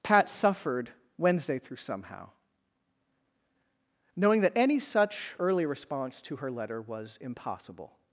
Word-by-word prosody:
Pat 205 -2 +7
suffered 195 - 0 0.3
Wednesday 170 -6 +2
through - - -15
somehow, - - -10 1.8
knowing 210 +3 +5
that 180 - +4
any 265 +5 +5
such 210 -6 +1
early 180 -1 +2
response 140 -2 -6
to 145 - -9
her 135 -1 -6
letter 115 -1 -6
was 110 -1 -11
impossible. 125 -3 -11
165 Hz, 120 wpm, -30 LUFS, 125-205 Hz, 1.8 s, Pat